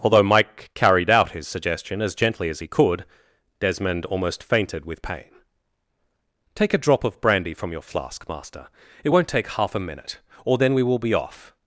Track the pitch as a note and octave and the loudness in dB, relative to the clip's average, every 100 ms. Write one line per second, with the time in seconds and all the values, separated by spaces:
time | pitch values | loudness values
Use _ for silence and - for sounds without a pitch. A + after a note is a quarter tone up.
0 | A2 G#2 G2 G#2+ - - - - A2 F#2 | 6 4 6 4 2 -8 -20 0 4 4
1 | F2 A2+ G2 E2+ D#2 - F2 E2 - G2 | 4 4 2 -4 -10 -8 -6 -6 -8 -6
2 | G#2+ - A2+ - E2+ D#2 E2 - A#2 F2+ | -6 -2 -2 0 -6 -6 -4 2 2 0
3 | - _ _ _ _ _ G2 F2+ F#2+ F2 | -8 _ _ _ _ _ -4 -2 -2 -4
4 | E2 F#2+ F2 - - A#2 G2 E2 D2+ E2 | -4 -4 -4 -6 -2 -2 -2 -8 -10 -10
5 | - E2+ - - _ _ _ _ _ _ | -10 -10 -14 -20 _ _ _ _ _ _
6 | _ _ _ _ _ - G#3 E3+ C#3+ C3+ | _ _ _ _ _ -2 0 2 2 2
7 | A#2 - A2 G2 E2+ D#2+ F2+ D#2+ - F2+ | 2 0 2 2 0 -8 -8 -8 -6 -8
8 | C2 - - D#2 - - - _ - - | -8 -14 -12 -12 -12 -20 -20 _ -20 -6
9 | D3 F3 E3+ B2+ - - G2+ G#2 F2+ C#2+ | 2 2 2 -4 -4 -4 -2 -2 -8 -12
10 | - - _ - - B2+ C3+ C3+ B2 B2 | -14 -18 _ -10 -2 2 2 2 2 0
11 | A#2 F#2+ B1+ - - _ | 0 0 -2 -14 -20 _